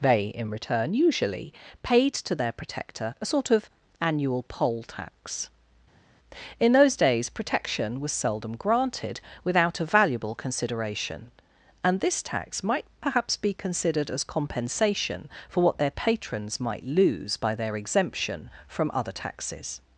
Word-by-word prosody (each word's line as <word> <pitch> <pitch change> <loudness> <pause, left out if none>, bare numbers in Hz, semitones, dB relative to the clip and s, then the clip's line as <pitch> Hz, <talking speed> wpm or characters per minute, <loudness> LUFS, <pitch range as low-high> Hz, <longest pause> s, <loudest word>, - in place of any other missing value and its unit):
They, 115 -6 +4
in 115 -2 -5
return, 115 - -2
usually 320 +6 +2 0.3
paid 250 +3 +5
to 180 - -2
their 120 -6 -1
protector 110 +1 -8
a - - -4
sort 270 +1 0
of 220 -2 +4 0.3
annual 140 -6 +1
poll 115 -1 -1
tax. - - -8 1.1
In 235 +1 +6
those 275 0 +8
days 120 -2 +3
protection 120 +5 -2
was 145 0 -2
seldom 110 +1 -2
granted 240 - 0 0.2
without 175 -2 +3
a 165 - 0
valuable 140 - +4
consideration, 115 -5 -4 0.5
and 180 +1 +3
this 360 - +1
tax - - -5
might - - 0
perhaps 260 -5 +1
be 205 -1 -1
considered 170 -6 -1
as 130 +2 -1
compensation 150 - -1 0.2
for 180 - +1
what 175 - +4
their 145 -1 +1
patrons 110 - -2
might 115 -4 -4
lose 135 - +2
by 110 -1 0
their 110 -1 -3
exemption 105 0 -1 0.2
from - - -1
other - - -2
taxes. - - -7
145 Hz, 140 wpm, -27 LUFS, -, 1.1 s, those